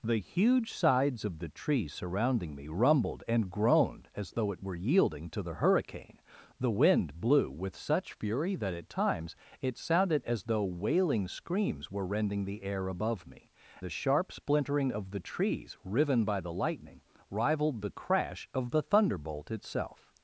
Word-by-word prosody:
The 115 Hz, 0 st, +2 dB
huge 225 Hz, -, +2 dB
sides 130 Hz, -2 st, +3 dB
of 100 Hz, -6 st, -3 dB
the 85 Hz, 0 st, -7 dB
tree 125 Hz, -, -1 dB
surrounding 90 Hz, -, -1 dB
me 70 Hz, +1 st, -11 dB
rumbled 120 Hz, -, +3 dB
and 115 Hz, -5 st, +1 dB
groaned 110 Hz, +4 st, +3 dB
as 100 Hz, -5 st, -6 dB
though 105 Hz, -3 st, 0 dB
it 95 Hz, -, -9 dB
were 95 Hz, -1 st, -4 dB
yielding 85 Hz, -, +2 dB
to -, -, -4 dB
the -, -, -6 dB
hurricane; -, -, 0 dB, 0.4 s
the -, -, +1 dB
wind 80 Hz, +4 st, +3 dB
blew 135 Hz, -, +4 dB
with 90 Hz, +4 st, -6 dB
such -, -, -1 dB
fury 140 Hz, -, -1 dB
that 100 Hz, -, -3 dB
at 85 Hz, 0 st, -9 dB
times 80 Hz, 0 st, -1 dB, 0.3 s
it 130 Hz, -2 st, -2 dB
sounded 170 Hz, -2 st, +2 dB
as 120 Hz, -4 st, -2 dB
though 110 Hz, -3 st, +1 dB
wailing 105 Hz, -, +1 dB
screams 185 Hz, -, -3 dB
were 100 Hz, -1 st, -3 dB
rending 100 Hz, 0 st, -1 dB
the 100 Hz, +1 st, -7 dB
air 95 Hz, -1 st, -3 dB
above 95 Hz, 0 st, -3 dB
me; -, -, -20 dB, 0.3 s
the 90 Hz, -, -5 dB
sharp 140 Hz, -, +1 dB
splintering 145 Hz, -2 st, +1 dB
of 100 Hz, -2 st, -6 dB
the 100 Hz, -, -4 dB
trees -, -, -3 dB
riven 120 Hz, +2 st, +3 dB
by 100 Hz, -2 st, 0 dB
the 85 Hz, 0 st, -6 dB
lightning, 90 Hz, -, -4 dB, 0.3 s
rivaled 145 Hz, +4 st, +1 dB
the 105 Hz, -1 st, -4 dB
crash -, -, -1 dB
of 125 Hz, -2 st, -2 dB
the 155 Hz, -, +3 dB
thunderbolt 80 Hz, -, +1 dB
itself. 110 Hz, -2 st, -6 dB
105 Hz, 170 wpm, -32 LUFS, 95-140 Hz, 0.4 s, blew